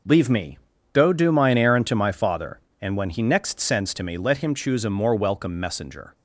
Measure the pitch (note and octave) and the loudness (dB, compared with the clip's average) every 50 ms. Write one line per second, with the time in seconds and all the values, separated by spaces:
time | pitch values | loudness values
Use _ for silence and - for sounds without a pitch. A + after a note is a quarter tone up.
0 | _ - D3 E3 C#3+ A#2 B2+ G#2+ E2+ C#2+ C#2 - _ _ _ _ _ _ _ C#3 | _ 4 4 4 6 4 2 0 0 -6 -14 -18 _ _ _ _ _ _ _ 4
1 | D3 F3 F#3 D#3 E3+ E3+ D#3+ D3 C#3 C3 B2 A#2+ A#2 A#2+ A#2+ B2 A2+ - B2+ G#2+ | 4 4 4 2 2 2 4 4 4 4 4 4 4 4 4 4 2 0 0 0
2 | G2+ G#2 F#2 - A2+ G2 F2 D#2+ D#2+ B1+ - - _ _ _ _ G2+ F#2+ G2 G2+ | 0 -2 0 0 -2 -2 -2 -2 -6 -10 -12 -16 _ _ _ _ -8 -6 -4 -4
3 | G2 F#2+ E2+ A#2+ A2+ A#2 D#3+ G3+ - - - - - - C3+ G#2 G2 - - - | -4 -4 -4 -2 0 0 0 0 -2 -6 -8 -8 -4 -2 -2 -2 -2 -4 -6 -8
4 | F#2 F2 E2+ F2 F#2 B2+ C#3+ C#3 E3 D3+ C#3+ C#3 - C3 B2+ A#2+ G#2+ G#2+ G2 G2 | -8 -8 -6 -4 -2 -2 -2 -2 -2 -4 -4 -4 -2 -2 -2 -2 -2 -2 -2 0
5 | G#2 A#2 A#2 G#2 G#2 G2 G2 - - F#2+ F2 F2 F2+ F2 - - E2 C2+ - D2+ | 0 0 0 0 0 -2 -2 -4 -6 -8 -6 -6 -6 -6 -6 -8 -12 -12 -14 -16
6 | - - _ _ | -18 -20 _ _